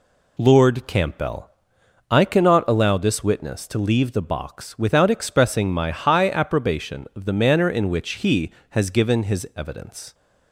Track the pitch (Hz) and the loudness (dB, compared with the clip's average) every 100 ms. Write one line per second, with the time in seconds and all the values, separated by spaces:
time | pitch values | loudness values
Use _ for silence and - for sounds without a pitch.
0 | _ _ _ - 117 135 127 123 - 101 | _ _ _ 0 6 8 6 2 -4 -2
1 | 78 - 67 55 - _ _ _ _ _ | -2 -4 -8 -8 -16 _ _ _ _ _
2 | _ 117 196 196 180 170 - 110 107 95 | _ 2 2 2 4 2 2 2 2 2
3 | 104 - 101 101 78 65 - 110 101 117 | -2 -2 -2 -2 -6 -12 -8 -4 0 0
4 | 127 113 80 67 65 - - - 110 151 | 0 -4 -4 -8 -8 -16 -18 -4 0 2
5 | 190 226 - - 123 - 98 87 82 80 | 2 0 -2 2 2 2 -2 -2 -4 -2
6 | - 165 190 - 151 156 110 78 - 69 | 0 2 0 -2 -2 -2 -2 -4 -6 -12
7 | 65 - 98 101 120 156 175 110 98 85 | -12 -8 -4 2 2 2 0 0 -2 -2
8 | - - 202 107 80 _ _ 110 95 110 | -4 -4 0 0 -2 _ _ -4 0 0
9 | 113 117 101 95 - - 76 - - - | 2 0 0 -4 -6 -12 -12 -12 -16 -18
10 | - _ _ _ _ | -20 _ _ _ _